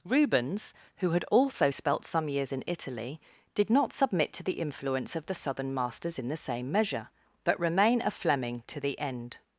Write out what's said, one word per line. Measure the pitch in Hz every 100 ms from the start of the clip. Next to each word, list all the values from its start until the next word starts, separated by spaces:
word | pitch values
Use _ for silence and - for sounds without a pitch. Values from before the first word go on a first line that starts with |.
Rubens, | 175 269 277 131 123 202 - - - -
who | 180
had | 170
also | - 233 277 - 143
spelt | - 147 -
some | - 170 156
years | 139 135
in | 131 -
Italy, | 131 - 120 113 160 - - _
did | - 202
not | 247 269
submit | - 269 175 151
to | -
the | 165 -
influence | 151 - 139 131 120 160
of | -
the |
southern | - 151 135 135
masters | 135 123 - 170 165
in | 120
the | 151
same | - 120 123
measure, | 190 214 117 110 _ _ _
but | - -
remain | 170 175 214 247
a | 196
Fleming | - 170 135 120 120 -
to | -
the | 143 -
end. | 143 123 120 - _